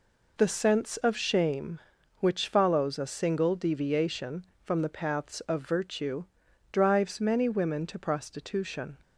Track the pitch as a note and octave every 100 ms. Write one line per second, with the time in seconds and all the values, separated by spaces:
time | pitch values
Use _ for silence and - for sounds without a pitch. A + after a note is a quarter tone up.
0 | _ _ _ - G#3+ - G#3+ G#3+ A#3 -
1 | A#3+ A3 - F#3+ E3 C#3 C#3+ E3 - _
2 | _ _ F#3 F3+ - G#3 F#3+ D#3+ C#3 C#3
3 | C3+ - E3+ D#3+ E3 F#3 F3 C#3+ C#3+ D3
4 | E3 - B2+ E3 - _ - E3+ D#3 -
5 | D#3+ D3 - - - D#3+ C3+ E3+ F#3 -
6 | C#3+ C3+ F3 _ _ _ _ F#3+ G3 G3+
7 | F#3+ - G#3+ A3+ B3 G#3 E3+ D3+ E3 F#3
8 | - D3 - D3 - G3 F#3+ - C3 C#3
9 | _